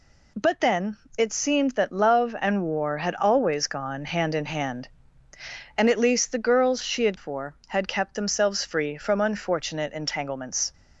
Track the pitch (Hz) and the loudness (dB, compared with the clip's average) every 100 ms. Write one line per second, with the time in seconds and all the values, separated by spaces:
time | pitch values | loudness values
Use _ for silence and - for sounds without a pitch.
0 | _ _ _ - 320 - 277 180 202 208 | _ _ _ 0 0 2 2 2 -2 -8
1 | _ - 226 - 285 294 277 233 185 185 | _ -2 -2 0 2 2 2 2 -2 2
2 | 214 240 240 226 196 202 170 156 147 147 | 4 4 2 -2 0 0 0 0 -2 0
3 | 175 - 202 262 202 147 - 139 135 139 | -2 0 4 4 4 0 -4 -6 -6 -6
4 | 147 170 160 156 151 156 135 123 127 - | -4 0 0 0 -2 -4 -4 -6 -12 -18
5 | - - - - - - - - 226 214 | -20 -20 -20 -18 -16 -16 -8 2 4 4
6 | 240 247 - 247 240 247 254 254 - - | 4 2 0 -2 2 4 4 0 -4 0
7 | 226 190 - 139 143 - - 196 190 - | 0 0 -8 -8 -8 -14 -4 -4 -2 -4
8 | 196 - 208 - 202 202 - 165 147 147 | -4 -4 -4 0 0 0 -4 -2 -4 -4
9 | - 202 214 208 - 170 - 156 151 156 | -2 0 0 -2 -2 -2 -2 -6 -6 -6
10 | 151 156 139 135 127 - - - _ - | -6 -6 -6 -8 -6 -4 -6 -8 _ -20